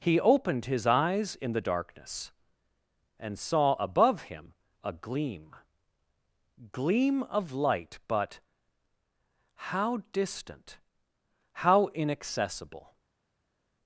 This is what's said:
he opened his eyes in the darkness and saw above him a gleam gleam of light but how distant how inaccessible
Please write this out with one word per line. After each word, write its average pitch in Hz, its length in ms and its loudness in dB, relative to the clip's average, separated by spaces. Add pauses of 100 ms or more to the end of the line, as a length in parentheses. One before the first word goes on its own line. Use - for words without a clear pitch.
he 170 180 4
opened 180 460 2
his 120 220 0
eyes 175 480 2
in 123 160 -6
the 113 100 0
darkness - 680 -6 (880)
and 107 180 -6
saw 143 400 2
above 160 460 2
him 78 300 -16 (280)
a 95 120 -6
gleam 107 600 -6 (1160)
gleam 247 520 0
of 175 300 -4
light 131 540 -2
but 104 320 -2 (1300)
how 208 300 -2 (100)
distant - 680 -6 (760)
how 190 400 4
inaccessible 123 1000 -4 (920)